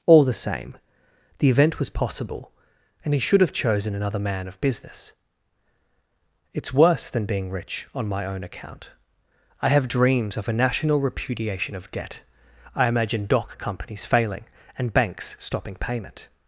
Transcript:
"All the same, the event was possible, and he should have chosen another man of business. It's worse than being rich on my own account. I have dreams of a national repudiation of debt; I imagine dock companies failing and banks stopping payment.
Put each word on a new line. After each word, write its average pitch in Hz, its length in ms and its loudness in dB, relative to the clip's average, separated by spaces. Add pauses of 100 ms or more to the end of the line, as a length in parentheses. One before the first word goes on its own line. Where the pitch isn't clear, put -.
"All 160 160 10
the 131 100 2
same, 71 440 -6 (600)
the 139 140 6
event 143 260 4
was - 140 -4
possible, - 600 -6 (540)
and 147 80 0
he 143 60 0
should 190 220 4
have 180 100 4
chosen 104 420 -2
another 101 240 -2
man 98 300 -4
of 92 120 -16
business. - 540 -4 (1400)
It's - 200 -6
worse 156 360 4
than 110 160 -2
being 98 260 -4
rich - 420 -8
on 117 140 -4
my 98 180 -4
own 95 180 -6
account. - 480 -16 (680)
I 135 80 2
have 135 180 4
dreams 123 500 2
of 104 100 -6
a 113 60 -2
national 143 480 2
repudiation 110 760 -4
of 90 160 -10
debt; - 320 -10 (500)
I 131 140 2
imagine 117 380 0
dock 113 320 0
companies - 480 -8
failing 113 400 0 (320)
and 120 160 -4
banks 110 440 -2
stopping - 380 -6
payment. 110 540 -8 (180)